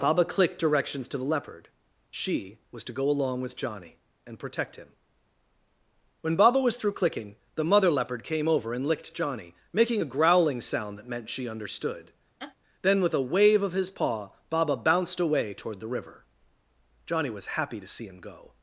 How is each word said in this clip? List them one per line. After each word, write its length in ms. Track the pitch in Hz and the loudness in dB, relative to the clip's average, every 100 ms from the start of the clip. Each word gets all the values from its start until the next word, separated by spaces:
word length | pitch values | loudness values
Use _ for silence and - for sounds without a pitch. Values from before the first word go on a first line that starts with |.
Baba 240 | 143 165 | 4 2
clicked 320 | 175 - 180 - | 2 2 2 2
directions 500 | 160 147 135 139 123 | 2 2 0 -6 -4
to 100 | 127 | -4
the 120 | 131 | -2
leopard. 380 | 151 123 85 - _ _ _ _ | -2 -4 -18 -20 _ _ _ _
She 480 | - - 151 95 107 _ | -4 -2 -2 -4 -18 _
was 120 | 120 | -10
to 80 | - | -8
go 140 | 120 139 | -2 0
along 340 | 143 131 127 | 0 0 -2
with 140 | 127 | -6
Johnny 420 | - 127 104 85 _ _ _ | -6 -6 -6 -14 _ _ _
and 140 | - 113 | -16 -12
protect 360 | 131 - 139 | -10 -10 -12
him. 120 | - 82 _ _ _ _ _ _ _ _ _ _ _ _ _ | -14 -20 _ _ _ _ _ _ _ _ _ _ _ _ _
When 140 | 160 | -2
Baba 240 | 165 220 262 | 6 6 6
was 160 | 254 | 2
through 180 | - 208 | 2 -2
clicking, 420 | 202 170 - 104 - _ | 0 0 0 -10 -16 _
the 100 | - | -4
mother 280 | 156 208 185 | 4 4 6
leopard 320 | 143 123 120 | 2 0 -6
came 240 | - 156 151 | -4 -2 2
over 260 | 156 110 | 0 0
and 140 | 123 139 | -4 0
licked 260 | 156 - | -2 -4
Johnny, 400 | - 151 123 87 _ _ | -4 -4 -4 -10 _ _
making 300 | 185 226 226 | 2 2 2
a 120 | 151 | 0
growling 500 | 135 165 180 160 123 | 4 6 6 4 2
sound 360 | - 127 104 101 | 0 -2 -4 -10
that 100 | 120 | -8
meant 200 | 120 107 | -8 -6
she 220 | - 123 | -6 -4
understood. 600 | 110 104 - 143 90 82 _ _ _ 294 _ _ _ | -6 -6 -4 -4 -6 -14 _ _ _ -16 _ _ _
Then 180 | 185 202 | 0 2
with 140 | 180 | 2
a 160 | 147 127 | 0 0
wave 320 | 180 208 208 | 4 6 6
of 120 | 190 | 2
his 180 | 180 180 | -2 -4
paw, 400 | - 151 113 98 _ _ | -2 -2 -2 -6 _ _
Baba 260 | 165 156 | 0 2
bounced 440 | 127 113 175 180 - | 2 2 2 0 -2
away 340 | 170 147 110 | 2 2 0
toward 260 | 101 113 98 | -6 -8 -8
the 140 | 110 | -6
river. 320 | 120 85 - _ _ _ _ _ _ _ _ | -6 -6 -20 _ _ _ _ _ _ _ _
Johnny 240 | - 165 143 | -4 -2 -2
was 300 | 104 - - | -4 -6 -4
happy 200 | 143 107 | -4 -6
to 80 | 92 | -6
see 200 | - 104 | -6 -6
him 120 | 92 | -12
go. 300 | 101 82 82 _ | -16 -16 -20 _